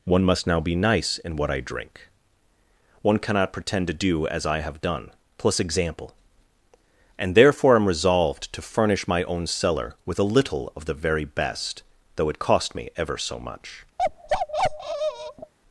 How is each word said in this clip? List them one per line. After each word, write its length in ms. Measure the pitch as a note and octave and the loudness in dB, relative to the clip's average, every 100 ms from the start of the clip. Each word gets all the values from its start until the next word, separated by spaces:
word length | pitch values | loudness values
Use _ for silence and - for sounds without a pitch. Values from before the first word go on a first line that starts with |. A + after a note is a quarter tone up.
One 180 | - F2+ | 4 4
must 240 | F#2 F2+ - | 4 2 2
now 120 | E2+ | 0
be 160 | E2 | 0
nice 420 | E2+ G#2+ G2+ D2+ - | 0 2 2 0 -6
in 160 | F2 | -6
what 160 | D#2 C#3+ | -4 -2
I 80 | C#3 | -2
drink; 500 | - B1 - - - _ _ _ _ _ _ _ _ _ | -6 -10 -12 -20 -20 _ _ _ _ _ _ _ _ _
one 160 | G#2 G#2+ | 2 2
cannot 340 | - G2+ F#2+ | 2 0 0
pretend 340 | - - G2 F2+ | -2 -4 -2 -2
to 60 | |
do 340 | D#2 F#2+ D#2+ D2+ | 0 0 0 0
as 180 | D#2+ | -2
I 140 | D#2 D#2 | -2 -4
have 220 | D2+ D2 | -4 -6
done; 300 | F#2 D2+ G#1+ _ _ - | -6 -6 -8 _ _ -2
plus 220 | A2 - | 0 0
example 560 | F2+ F#2 E2+ - - _ _ _ _ _ _ _ _ _ _ - | -2 -2 -2 -6 -16 _ _ _ _ _ _ _ _ _ _ -6
and, 140 | F#2 | 4
therefore, 400 | F#2 C#3+ C#3 C#3 | 8 8 8 6
am 120 | A#2 G2+ | 6 4
resolved 640 | E2 F#2 F2+ D#2+ C#2 - | 2 2 4 2 -2 -10
to 120 | - | -12
furnish 440 | - - G#2+ F#2+ - | -4 0 2 2 0
my 140 | F2 | -2
own 220 | - F2 | 0 -4
cellar 480 | E2 - F#2+ D2+ A#1 - - | -4 -2 0 0 -4 -10 -6
with 100 | E2 | 0
a 60 | |
little 500 | G2+ A#2 - C#2+ - | 4 4 2 -6 -8
of 100 | - | -10
the 100 | - | -8
very 280 | D2 D#2+ D#2 | -4 -2 -2
best, 600 | D2 - C#2 A1+ - - _ _ _ | -2 -4 -4 -4 -10 -12 _ _ _
though 140 | - D#2 | -4 -4
it 100 | D2+ | -2
cost 340 | - G2 - | 2 2 2
me 160 | - A#1+ - | -8 -10 -8
ever 180 | D#2 | -6
so 220 | B1 - B1 | -6 -6 -8
much. 480 | A#1+ - - - - - F5+ - D#5+ A#5 F5 D#5 G5 D#5 D5 D#5 D5+ A#4+ A#4+ - D#5 _ _ | -10 -14 -16 -20 -20 -4 -4 -4 -4 -4 -2 -2 -2 -4 -8 -4 -4 -6 -14 -14 -20 _ _